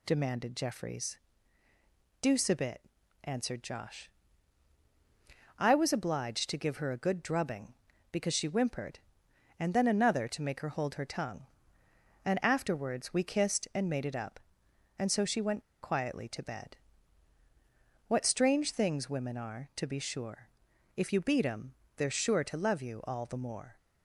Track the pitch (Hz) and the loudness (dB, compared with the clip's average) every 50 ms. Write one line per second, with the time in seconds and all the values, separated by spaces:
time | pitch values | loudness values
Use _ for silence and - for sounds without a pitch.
0 | _ - 151 147 143 131 123 120 123 120 123 - 135 120 - - - 117 120 120 | _ 2 2 2 2 0 -2 -4 -6 -6 -6 -4 -4 -6 -6 -6 -8 -8 -8 -6
1 | - - - _ _ _ _ _ _ _ _ _ _ _ _ _ _ _ _ _ | -8 -8 -10 _ _ _ _ _ _ _ _ _ _ _ _ _ _ _ _ _
2 | _ _ _ _ - 269 277 247 - - 185 - 139 123 - - _ - _ _ | _ _ _ _ 4 4 4 4 4 2 2 2 0 -4 -4 -10 _ -20 _ _
3 | _ _ _ _ - 147 139 123 - - 127 120 - - 131 113 113 113 - - | _ _ _ _ -6 -4 -4 -4 -2 -4 -6 -6 -6 -8 -8 -8 -8 -10 -14 -16
4 | - - _ _ _ _ _ _ _ _ _ _ _ _ _ _ _ _ _ _ | -18 -18 _ _ _ _ _ _ _ _ _ _ _ _ _ _ _ _ _ _
5 | _ _ _ _ _ - - - - - - - 175 220 269 294 330 - 294 220 | _ _ _ _ _ -20 -20 -20 -20 -20 -6 2 6 6 8 8 6 4 2 2
6 | 175 170 160 143 123 120 113 - - - - 143 - 151 135 - 156 135 127 123 | 2 2 0 2 0 -2 -4 -4 -4 -4 -4 -2 -2 -2 -2 0 -2 -2 -2 0
7 | - 180 190 175 - - 160 170 165 135 113 101 107 - - _ _ _ _ _ | 0 0 -2 0 -2 -2 0 0 0 -2 -4 -10 -10 -16 -20 _ _ _ _ _
8 | _ _ - 170 - 170 - - - 151 156 220 254 240 - - 104 - - - | _ _ -6 -2 -2 0 0 0 -2 0 2 2 2 2 0 -4 -8 -8 -10 -16
9 | _ - _ _ _ _ _ _ _ _ _ _ 170 175 180 240 247 240 214 202 | _ -20 _ _ _ _ _ _ _ _ _ _ -2 2 4 4 6 6 6 6
10 | 240 240 170 135 113 117 - - 147 143 135 - - 151 - - 151 143 - - | 6 4 4 4 0 -2 -4 -4 -2 -4 -2 -2 -6 -4 -2 0 -2 -2 -2 -4
11 | - - - - 160 127 101 - 135 _ _ _ _ _ _ _ _ _ _ _ | -6 -4 -2 -4 -4 -4 -6 -12 -16 _ _ _ _ _ _ _ _ _ _ _
12 | _ _ _ _ _ 190 190 - - 226 262 269 - - 175 143 139 131 127 127 | _ _ _ _ _ 0 0 2 4 2 2 2 2 0 -2 0 -2 -4 -4 -4
13 | - - - 175 180 - - 208 202 202 - - - - _ 196 196 180 156 139 | -6 -2 0 0 0 2 2 2 2 2 2 -4 -6 -2 _ 0 0 2 0 0
14 | 131 143 - 123 107 - _ - - _ _ _ _ _ _ _ _ _ _ - | 0 -2 -4 -4 -6 -6 _ -16 -20 _ _ _ _ _ _ _ _ _ _ -2
15 | 196 196 - - 202 190 - 226 208 214 208 208 _ _ _ _ - - 160 139 | 0 0 2 2 0 0 0 -2 0 0 -2 -2 _ _ _ _ -4 -2 0 0
16 | 127 123 - - 113 117 - - - - 117 104 - - - _ _ - _ _ | 0 -2 -4 -8 -10 -10 -10 -10 -8 -8 -10 -10 -10 -14 -18 _ _ -20 _ _
17 | _ _ _ _ _ _ _ _ _ _ _ _ _ _ _ _ _ _ _ _ | _ _ _ _ _ _ _ _ _ _ _ _ _ _ _ _ _ _ _ _
18 | _ _ 220 - - - - - 254 262 277 294 294 - - - 220 180 151 143 | _ _ 0 2 2 2 4 4 6 6 6 4 2 -2 0 2 2 2 2 0
19 | 131 - 143 131 123 123 120 123 117 113 107 117 135 - _ - 165 135 139 139 | -2 -4 -4 -4 -2 -4 -4 -4 -6 -6 -8 -10 -12 -12 _ -6 -4 -4 -4 -4
20 | - - - 139 120 113 104 - - _ _ _ _ _ _ _ _ _ _ - | -4 -4 -4 -6 -6 -6 -10 -14 -18 _ _ _ _ _ _ _ _ _ _ -4
21 | 185 - - 196 175 - 294 269 151 127 110 107 120 131 - _ _ _ _ - | -2 2 2 2 2 4 2 4 4 2 0 -4 -8 -12 -16 _ _ _ _ -2
22 | 147 139 - - - - 220 175 143 - - 151 185 220 208 143 131 123 113 110 | -2 0 0 0 2 4 4 2 2 0 -4 -2 0 0 0 0 -2 -8 -8 -8
23 | - - 127 120 120 - 127 127 127 120 113 101 - - - _ _ _ _ _ | -6 -6 -4 -4 -4 -4 -6 -6 -6 -6 -8 -10 -12 -16 -20 _ _ _ _ _